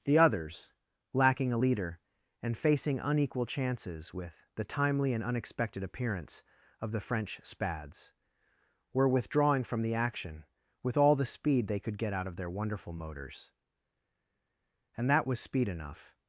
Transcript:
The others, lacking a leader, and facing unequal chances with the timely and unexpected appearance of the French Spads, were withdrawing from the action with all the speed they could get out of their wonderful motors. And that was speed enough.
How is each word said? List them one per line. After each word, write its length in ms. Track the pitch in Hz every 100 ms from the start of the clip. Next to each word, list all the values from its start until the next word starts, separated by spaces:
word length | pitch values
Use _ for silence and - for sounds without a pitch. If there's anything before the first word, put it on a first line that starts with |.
The 140 | - 151
others, 540 | 160 101 78 - - _ _ _ _
lacking 400 | 127 131 127 131
a 60 | 117
leader, 420 | 131 110 87 85 _ _ _ _
and 140 | 120 113
facing 440 | 156 147 151 135
unequal 460 | 95 147 139 127 120
chances 680 | - 127 123 95 80 76
with 300 | 90 87 - _ -
the 80 |
timely 480 | 107 - 143 139 139
and 100 | 113
unexpected 600 | 107 123 - - 113 -
appearance 580 | 95 - 123 95 78 - _ _ _ _
of 120 | 113
the 100 | 107
French 380 | - 113 104 -
Spads, 720 | - - 98 80 73 - - _ _ _ _ _ _ _ _
were 160 | 131 135
withdrawing 540 | 127 - 147 147 135
from 180 | 117 117
the 120 | 113
action 520 | 113 120 - 82 76 - _ _ _
with 140 | 127 147
all 200 | 147 139
the 100 | 135
speed 420 | - 147 135 107
they 120 | 104
could 180 | - 101
get 160 | 110
out 140 | 98 92
of 100 | 87
their 120 | 90
wonderful 440 | 95 107 104 -
motors. 580 | 85 78 71 67 - - _ _ _ _ _ _ _ _ _ _ _ _ _ _ -
And 140 | 127
that 180 | 143 127
was 120 | 123
speed 280 | - 131 110
enough. 480 | 85 76 71 - _